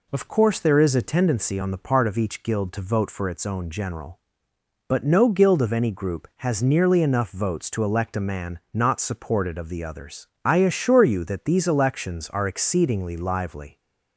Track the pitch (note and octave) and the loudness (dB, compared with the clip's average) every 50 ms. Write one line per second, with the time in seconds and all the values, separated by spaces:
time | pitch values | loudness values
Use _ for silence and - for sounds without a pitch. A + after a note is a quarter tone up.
0 | _ _ - C3 - _ - - A3 A3 - - - D#3+ C#3+ D3 D#3 D3 B2+ B2+ | _ _ -8 -8 -8 _ 2 4 4 4 2 2 2 4 6 6 6 6 4 2
1 | A2+ - - E3+ F#3+ F3 C#3 A2 - - G2+ F#2+ F#2+ F#2+ F#2+ - _ - C3+ C3 | 0 2 2 2 4 4 2 0 -2 -4 -4 -4 -2 -4 -4 -6 _ 0 0 2
2 | A#2+ G#2+ F#2+ A#2 A2+ G2+ - - _ A#2 A2 G2+ G2 F#2 - G#2 F#2+ F#2 A#2 A2 | 2 2 0 0 -2 -2 -4 -8 _ -2 -2 -2 -2 -4 -6 -8 -4 -2 0 0
3 | G#2 - - - G2 F#2 E2+ - - G#2 G2 F#2 F2+ E2 D#2+ G2+ G2+ F#2 E2+ D#2+ | 0 -2 -4 -4 -4 -4 -4 -4 -6 -6 -6 -6 -6 -6 -6 -6 -6 -6 -6 -8
4 | D2 C#2+ F2+ _ _ _ _ _ _ _ _ _ _ _ _ _ _ _ C3 C3 | -10 -12 -16 _ _ _ _ _ _ _ _ _ _ _ _ _ _ _ -4 -2
5 | - D3 E3 F#3+ A#3 B3 G3 F3 G3 G3 F#3 D#3 B2 G2+ A#2 A2+ A#2+ A#2 G2 - | 0 2 4 4 4 4 4 4 6 6 6 4 2 0 0 0 0 -2 -2 -4
6 | G2 F#2 E2+ D#2 - _ _ _ - B2 A#2 F#2+ A#2 C3 C#3+ E3 F#3 F3+ F#3 F3 | -4 -4 -4 -6 -8 _ _ _ -4 -4 -2 0 2 2 2 4 4 4 4 4
7 | D#3+ C#3+ C3 A#2+ A#2 - - F#2 G#2 F#2+ E2+ D#2 - - - A2 A2 G2+ G#2+ A2+ | 4 2 2 0 0 -4 -4 -4 -2 -2 -2 -4 -8 -8 -4 -2 -2 0 0 0
8 | A2 _ - G#2+ G2 G2 G2 F#2 F2 F2 F2 E2+ _ _ - G#2+ A#2 B2+ B2 - | -2 _ -4 -4 -4 -4 -4 -6 -6 -8 -10 -12 _ _ -2 0 0 0 0 -2
9 | - - A#2+ _ - - A2+ G#2 F#2 F2+ D#2+ E2+ E2+ D#2+ F2+ E2+ E2 D#2+ D#2 D2+ | -4 -6 -8 _ -4 -2 0 0 0 -2 -4 -6 -8 -8 -8 -6 -6 -8 -10 -12
10 | C#2+ D2 - - - _ _ _ _ B2 D3+ F3+ F#3+ F#3 - - - - B3+ B3+ | -16 -16 -18 -20 -20 _ _ _ _ 0 2 2 2 2 0 -2 2 4 6 6
11 | A3 C#3 G2+ F2+ E2+ E2+ G2 F#2 _ - E3+ F#3 E3+ F3+ D#3 C#3 C3+ C3 - - | 6 6 4 0 -2 -4 -6 -4 _ 0 0 0 2 2 2 2 2 0 -2 -6
12 | - F#2+ F2 E2+ E2 - - G2+ G2+ G2 - - - - - F3+ F3 C#3 A2+ G2 | -8 -8 -8 -8 -10 -8 -4 -4 -4 -4 -4 -4 -6 -2 0 0 2 2 0 -2
13 | F#2 F2 E2+ E2 F2 F#2 F#2 F#2 F#2 F2 - D2+ C#2+ C#2+ _ _ _ _ _ _ | -4 -6 -6 -6 -4 -2 -2 -2 -4 -4 -8 -12 -14 -14 _ _ _ _ _ _
14 | _ _ _ | _ _ _